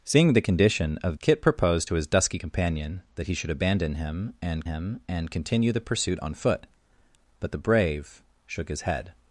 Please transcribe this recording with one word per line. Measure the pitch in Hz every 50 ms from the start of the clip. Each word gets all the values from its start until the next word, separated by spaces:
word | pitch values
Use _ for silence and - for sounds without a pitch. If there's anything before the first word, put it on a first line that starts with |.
| _
Seeing | - - 143 170 165 123
the | 113
condition | - - 92 82 98 107 - - 85 76 78 - -
of | 90 80 -
Kit | - - 151 151
proposed | - 165 147 - - 87 85 82 -
to | - 90
his | 82 76
dusky | - - 95 - - - 90
companion | - 78 - - 90 87 80 76 76 76 92 92 - _ _
that | - 78
he | 92 90
should | - - 78
abandon | 80 69 92 92 98 98 87 76 76
him | 78 80 76 78 87 101 123 - _
and | - 87 82 80
him | 78 82 80 78 87 95 117 - _
and | - 90 85 82 80
continue | - - 78 - 123 117 117 117
the | 113 117
pursuit | - - 120 - - - 90 -
on | - 76 73
foot, | - - 127 90 - - _ _ _ _ _ _ _ _ _ _ _ _ _ _ _
but | - 80
the | -
brave | 76 - 104 113 113 95 80 76 73 71 - - - _ _ _ _ _
shook | - - - 82 -
his | 78 -
head. | - - 80 64 - - - _ _ _